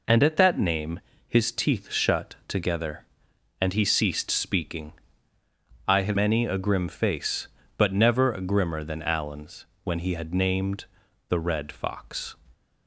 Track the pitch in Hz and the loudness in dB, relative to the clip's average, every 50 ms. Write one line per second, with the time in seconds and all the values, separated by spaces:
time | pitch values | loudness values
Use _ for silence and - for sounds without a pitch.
0 | _ - 123 117 135 156 156 - 185 185 - 135 104 85 82 78 76 80 85 85 | _ 4 4 6 6 4 6 4 4 4 4 2 0 0 0 -2 -4 -4 -6 -8
1 | _ _ _ _ _ _ - 120 110 - - - - 156 127 101 - - - - | _ _ _ _ _ _ 2 2 2 2 -4 -2 0 0 0 0 -4 -8 -6 -2
2 | - - 90 82 - - - - _ - - 95 78 90 85 80 82 78 78 - | 0 0 0 0 -2 -10 -18 -20 _ -6 -6 -2 -2 -2 -2 -2 -4 -6 -6 -8
3 | - _ _ _ _ _ _ _ _ _ _ _ 95 92 92 104 104 - - - | -14 _ _ _ _ _ _ _ _ _ _ _ -2 0 2 0 0 2 2 2
4 | 113 95 82 - - - - - - - - 90 80 - - 80 78 76 - - | 0 0 0 -4 -6 -4 -4 -4 -2 -2 -2 -4 -2 -4 -10 -10 -10 -10 -14 -20
5 | _ _ _ _ _ _ _ _ _ _ _ _ _ _ - - - - 95 98 | _ _ _ _ _ _ _ _ _ _ _ _ _ _ -20 -8 0 2 2 2
6 | 98 101 104 98 104 104 110 117 120 82 92 98 95 104 101 92 90 85 - - | 2 2 2 2 2 2 2 2 0 0 -2 -2 0 2 2 2 0 -2 -2 -2
7 | 113 104 82 73 - - - - - - _ _ _ _ _ - 107 95 95 98 | -2 0 0 -2 -4 -6 -6 -6 -10 -14 _ _ _ _ _ 0 0 2 4 4
8 | 113 120 113 123 131 131 104 90 92 92 101 101 92 85 80 78 76 76 78 80 | 4 4 6 4 2 0 0 -2 -2 0 2 2 2 2 -2 -4 -4 -4 -6 -4
9 | 78 78 82 80 76 73 73 73 76 78 - - - _ _ _ _ 92 85 85 | -2 -2 -2 -2 -2 -4 -8 -10 -12 -14 -16 -20 -20 _ _ _ _ -2 -2 0
10 | 85 92 87 82 82 80 87 92 95 95 92 95 98 98 98 98 - _ _ _ | 0 -2 -2 -2 -4 -2 0 0 2 2 0 0 -2 -2 -4 -6 -10 _ _ _
11 | _ _ _ _ _ _ 90 85 80 85 80 76 73 76 - - - - - - | _ _ _ _ _ _ -2 -2 0 0 -2 -2 -4 -8 -10 -6 -6 -6 -6 -8
12 | - - - - - - - _ - - - _ _ _ _ _ _ | -16 -12 -10 -10 -10 -10 -14 _ -20 -20 -20 _ _ _ _ _ _